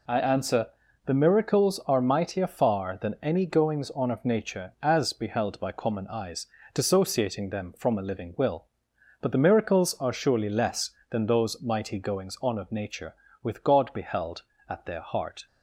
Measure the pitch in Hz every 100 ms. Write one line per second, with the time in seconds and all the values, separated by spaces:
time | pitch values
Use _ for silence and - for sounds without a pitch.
0 | - 123 131 135 - 123 110 _ _ _
1 | - 135 156 208 214 202 202 185 - 131
2 | 127 143 175 185 185 - 127 98 92 95
3 | 104 - 151 175 175 160 156 151 135 -
4 | 127 120 123 113 - 101 92 _ 143 160
5 | 117 - 110 117 104 - 95 - 117 101
6 | 95 110 92 82 - _ - - 131 185
7 | 190 - 101 - 98 98 90 - 131 107
8 | 95 95 87 87 127 80 _ _ _ _
9 | _ _ 120 135 156 214 214 190 180 -
10 | 131 117 143 117 107 104 113 - - _
11 | _ 117 107 117 113 - 123 110 107 104
12 | 104 98 95 - 131 110 90 107 101 -
13 | 80 _ _ _ 117 - - 139 123 107
14 | 90 98 85 87 _ _ _ 90 - 85
15 | - 110 82 - - _